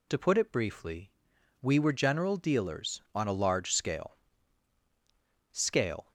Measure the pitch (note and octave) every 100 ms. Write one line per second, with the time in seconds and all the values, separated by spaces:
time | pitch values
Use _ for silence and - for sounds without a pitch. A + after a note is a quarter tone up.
0 | _ D3 - G#3 A3 B2 G#2+ - E2 E2
1 | G2+ _ _ _ _ _ B2+ C#3+ D3+ C#3
2 | C#3 D3 F#3 G3 E3 C3 F#2 D#2 - -
3 | _ G2+ G#2 F#2+ G2 F#2 F2 - - D#2+
4 | - _ _ _ _ _ _ _ _ _
5 | _ _ _ _ _ - - D#3 F#2 D#2
6 | -